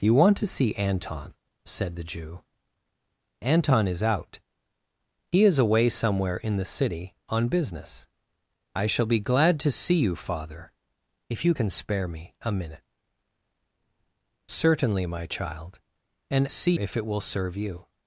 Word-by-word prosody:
"You 110 +3 +4
want 195 +9 +7
to 210 - -1
see 130 - +2
Anton," 90 -7 -4 0.3
said 90 -3 -1
the 85 - -8
Jew. 80 +1 -10 1.0
"Anton 135 -6 +3
is 90 0 -4
out. 110 -5 -2 0.9
He 185 +4 +5
is 190 -9 +5
away 115 0 +4
somewhere 95 -6 +2
in 105 0 -3
the 95 - -3
city 90 -1 -2 0.2
on 115 +1 0
business." 130 - -4 0.7
"I 100 - -1
shall 120 +2 +2
be 115 0 +2
glad 145 - +3
to 145 - +1
see 175 +6 +4
you, 100 - +1
father, 85 -1 -9 0.6
if 120 +6 -5
you 170 - +5
can 120 -10 0
spare 95 0 0
me 85 0 -12
a 115 - -3
minute." 85 -5 -7 1.6
"Certainly, 125 - +1
my 85 -1 -7
child 85 -1 -6 0.5
an 135 0 +2
see 175 +5 +3
if 100 - -6
it 115 -2 -2
will 105 -1 -3
serve 95 -2 0
you. 100 -4 -7
105 Hz, 150 wpm, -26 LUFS, 90-130 Hz, 1.6 s, want